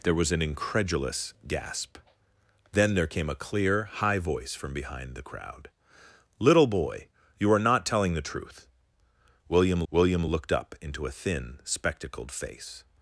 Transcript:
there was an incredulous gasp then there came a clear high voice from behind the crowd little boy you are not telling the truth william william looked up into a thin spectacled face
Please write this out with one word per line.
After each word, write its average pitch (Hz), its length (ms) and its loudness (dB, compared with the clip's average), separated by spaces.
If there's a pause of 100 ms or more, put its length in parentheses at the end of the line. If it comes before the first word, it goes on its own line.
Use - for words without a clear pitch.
there 87 120 4
was 82 160 2
an 82 100 2
incredulous 78 920 -2 (140)
gasp - 500 -8 (720)
then 104 240 4
there 85 120 2
came 78 220 -4
a 69 60 -4
clear 101 480 0
high 104 340 -2
voice 85 380 -4
from 71 180 -10
behind 65 400 -8
the 60 80 -12
crowd - 480 -14 (680)
little 151 280 8
boy 73 420 -2 (280)
you 101 140 4
are 107 80 6
not 117 260 2
telling 101 280 2
the 80 80 -2
truth - 460 -10 (800)
william 90 420 4
william 87 360 4
looked 80 260 -2
up - 300 -2
into 73 240 -8
a 69 60 -6
thin 64 520 -6
spectacled - 680 -6
face - 520 -12 (180)